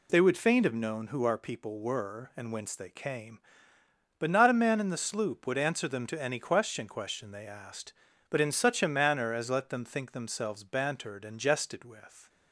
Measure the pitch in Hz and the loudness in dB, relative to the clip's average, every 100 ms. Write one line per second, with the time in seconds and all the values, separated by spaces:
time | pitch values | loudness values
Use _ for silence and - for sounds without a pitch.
0 | _ 170 185 - 226 247 180 113 110 110 | _ 6 6 6 4 4 2 0 -2 -4
1 | 110 143 120 110 - 120 110 107 113 131 | -6 0 2 2 -4 -8 -8 -6 -4 -2
2 | 98 110 127 - 117 110 104 - 92 - | -4 -8 -12 -12 -8 -6 -8 -10 -12 -10
3 | 143 127 110 110 _ - _ _ _ _ | -8 -8 -12 -20 _ -20 _ _ _ _
4 | _ _ 160 196 240 240 226 220 202 165 | _ _ 2 6 6 8 4 4 2 -2
5 | - 208 208 - - 127 147 165 156 127 | -4 -2 -2 -2 -2 0 0 0 -2 -4
6 | 120 160 131 123 - 180 220 - 107 - | -4 -6 -4 -6 2 2 2 -6 -8 -8
7 | 98 - 107 101 104 104 95 - - _ | -8 -10 -12 -14 -14 -14 -14 -16 -16 _
8 | _ _ _ 156 147 - 240 247 175 139 | _ _ _ 0 2 4 2 2 0 4
9 | 147 143 117 117 117 131 131 127 120 147 | 2 2 0 -2 0 -2 -2 -8 -6 -8
10 | 127 127 113 - 110 104 101 131 139 139 | -6 -10 -8 -4 -6 -6 -4 -2 -2 -4
11 | 110 101 107 110 131 151 - - 120 107 | -10 -12 -12 -2 2 2 0 -8 -14 -20
12 | - - - _ _ | -20 -20 -20 _ _